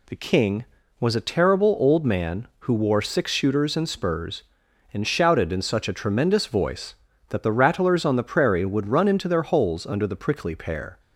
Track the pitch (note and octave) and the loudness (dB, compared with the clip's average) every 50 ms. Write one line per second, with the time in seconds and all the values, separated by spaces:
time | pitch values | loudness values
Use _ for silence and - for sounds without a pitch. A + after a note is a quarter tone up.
0 | _ _ A2 - - - - D#3 A2+ G2 G2 G#2+ B2 _ _ _ _ _ _ _ | _ _ -14 -12 -2 2 4 4 4 2 0 -4 -6 _ _ _ _ _ _ _
1 | B2 A#2 A2 A2+ - - - E3 F3 F#3+ G3 F#3+ G#3 G#3+ G3+ - C3+ C3+ D3+ E3+ | -2 0 0 0 -4 -2 0 2 4 4 4 4 2 0 2 2 4 4 4 4
2 | D3+ B2 G2 F2+ E2+ E2 F2 G2+ B2 - _ _ - - B2 G#2+ A2 G#2+ G#2+ G#2 | 2 0 0 0 0 -2 -4 -6 -8 -12 _ _ -2 -2 0 2 2 2 2 2
3 | G#2 - - - - - - - - C#3 C3 C#3+ D3 D3+ D3+ E3 D#3+ E3 - - | 0 0 -4 -4 -4 -2 -4 0 0 2 2 2 -2 0 -2 -4 -4 -4 -6 -4
4 | - F2+ E2 E2 E2+ E2+ F2+ - _ _ _ _ _ _ _ _ _ _ - G#2 | -2 -2 -2 -4 -6 -10 -12 -14 _ _ _ _ _ _ _ _ _ _ -8 -6
5 | G#2+ - - - F3 E3+ E3+ C3 F#2 E2 F#2 F#2 - - - G#2+ - - F#2+ - | -4 -4 0 2 2 4 4 2 2 0 -2 -4 -4 -2 -4 -4 -4 -4 -8 -4
6 | - G#2+ G2 A2+ D3 F#3 G3+ G#3+ - - A#2 G2+ E2 C2 B1 - - - - _ | -4 -2 0 0 2 2 0 0 -2 -2 0 0 0 0 -4 -8 -14 -18 -18 _
7 | _ _ _ _ _ _ - - - A2+ G#2+ A#2+ C3 D3 E3+ - F#3 F3+ F3+ E3+ | _ _ _ _ _ _ -8 -2 -2 0 2 4 4 2 2 2 0 0 0 2
8 | - D#3 C3 B2 A#2 - - F3 D3 A#2 F#2+ E2+ F#2+ F#2+ G2 G#2+ G2 G#2 A#2+ D#3 | 0 0 0 0 -2 0 2 2 4 4 4 2 0 0 -2 -4 -2 0 0 2
9 | G3 G#3 G3 F#3+ - F3+ F3 E3 D3 - - D#3 A2+ F2 D#2+ E2+ - - G2+ G2+ | 2 2 0 0 0 0 -2 -2 0 0 2 2 2 0 -2 -6 -6 -6 -2 -2
10 | G#2 G2 G2 - - - A2 - - F2 D#2+ - - - E2 D2 - - - _ | -2 -2 -4 -6 -4 -4 -4 -4 -6 -8 -8 -6 -6 -6 -6 -6 -8 -12 -16 _
11 | _ _ _ | _ _ _